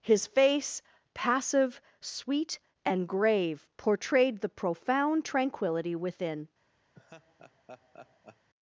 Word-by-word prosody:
His 215 Hz, -2 st, +4 dB
face, 270 Hz, +1 st, +3 dB, 0.3 s
passive, 265 Hz, +1 st, +1 dB, 0.2 s
sweet, 295 Hz, +5 st, -3 dB, 0.3 s
and 185 Hz, -2 st, 0 dB
grave, 190 Hz, -6 st, +1 dB
portrayed 230 Hz, +2 st, +2 dB
the 210 Hz, -, -3 dB
profound 275 Hz, -, 0 dB
tranquility 175 Hz, -, -1 dB
within. 165 Hz, -3 st, -6 dB
220 Hz, 75 wpm, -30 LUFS, 180-270 Hz, 0.3 s, His